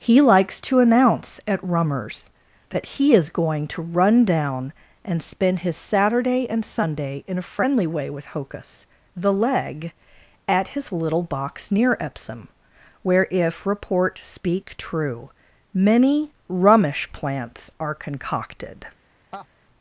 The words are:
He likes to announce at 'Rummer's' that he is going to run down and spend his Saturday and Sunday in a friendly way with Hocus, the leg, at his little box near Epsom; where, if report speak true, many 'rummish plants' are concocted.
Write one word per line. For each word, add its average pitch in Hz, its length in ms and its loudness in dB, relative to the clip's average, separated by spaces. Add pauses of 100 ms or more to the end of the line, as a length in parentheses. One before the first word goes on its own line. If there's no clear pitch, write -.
He 233 160 6
likes 202 420 6
to 262 180 2
announce 233 680 4
at 196 160 -2
'Rummer's' 156 680 -2 (380)
that - 160 -4
he 277 280 2
is 165 140 4
going 156 400 -2
to - 140 -10
run 185 420 4
down 143 480 0 (320)
and 165 180 -2
spend 185 380 -2
his 170 160 -4
Saturday 240 720 0
and 226 140 -2
Sunday 147 640 -4
in 180 100 -4
a 180 120 -8
friendly 240 360 0
way 151 240 -4
with 143 180 -10
Hocus, - 580 -12 (280)
the 196 200 0
leg, 170 580 -2 (560)
at 190 220 0
his - 240 -8
little 165 300 0
box 139 460 -8
near 233 300 2
Epsom; 117 480 -10 (540)
where, 185 280 2
if 170 360 -2
report 185 580 -2
speak - 540 -6
true, 135 540 -6 (420)
many 254 580 4 (160)
'rummish 185 640 4
plants' 139 680 -8
are 151 160 -6
concocted. - 920 -10 (920)